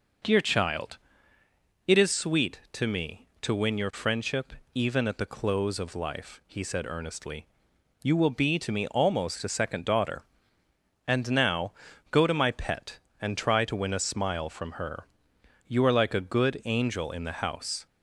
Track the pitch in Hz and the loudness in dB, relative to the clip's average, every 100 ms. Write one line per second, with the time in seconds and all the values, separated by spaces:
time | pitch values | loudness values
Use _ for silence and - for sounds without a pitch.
0 | _ _ - 214 - 113 85 76 - - | _ _ 4 4 6 2 2 -2 -6 -14
1 | _ _ _ _ _ _ _ _ - 190 | _ _ _ _ _ _ _ _ 4 6
2 | 196 - 165 160 101 - _ - 117 95 | 6 0 0 2 0 -4 _ -2 0 0
3 | 78 - _ _ - 104 110 104 101 - | -4 -10 _ _ -2 2 2 0 -2 0
4 | 110 113 - 135 - - _ 127 120 131 | 0 0 -2 -4 -6 -16 _ 0 0 2
5 | 117 - 104 - 107 98 101 98 87 87 | 0 -2 -6 -2 0 2 0 -2 -6 -4
6 | 80 71 - - _ 104 92 92 60 82 | -6 -6 -12 -20 _ -8 -4 -4 -4 -6
7 | 80 - 78 76 - _ _ _ _ _ | -8 -10 -10 -12 -14 _ _ _ _ _
8 | 131 165 160 127 143 165 - 104 104 120 | 0 2 2 2 0 0 -2 -4 -2 2
9 | 165 151 85 - 101 - 110 92 85 110 | 2 2 -4 -6 -6 -2 -2 -2 0 0
10 | 98 - _ _ _ _ _ _ _ _ | 0 -6 _ _ _ _ _ _ _ _
11 | - 127 120 131 120 85 92 - - - | -2 0 2 2 2 0 -4 -8 -20 -20
12 | _ 147 165 160 127 - - 87 - - | _ 4 4 4 0 0 -4 -4 -6 -20
13 | _ _ 104 101 - 110 113 104 95 98 | _ _ -4 0 2 2 2 -2 -2 -2
14 | - - 95 87 80 - 85 - 82 80 | -2 -2 -2 -2 -6 -8 -10 -6 -8 -8
15 | - _ _ _ _ _ _ 120 131 120 | -14 _ _ _ _ _ _ 2 4 4
16 | 110 101 92 120 127 131 - 113 123 98 | 4 0 0 2 2 0 -2 0 0 -2
17 | 80 85 82 80 85 - - - - _ | -4 -4 -6 -4 -6 -6 -10 -10 -12 _